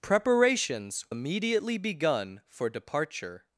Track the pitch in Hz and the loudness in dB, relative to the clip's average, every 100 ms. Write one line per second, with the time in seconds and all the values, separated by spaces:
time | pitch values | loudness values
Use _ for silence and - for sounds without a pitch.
0 | - 208 247 240 247 247 - 117 101 - | 2 2 4 6 6 4 -2 -4 -6 -10
1 | - 117 135 202 226 220 220 226 214 160 | -8 -8 -4 -2 0 0 0 -4 -4 0
2 | 156 123 95 95 _ - 117 110 - 147 | 2 2 -2 -12 _ -4 -4 -4 -4 -2
3 | 156 - 92 87 _ | -2 -6 -12 -14 _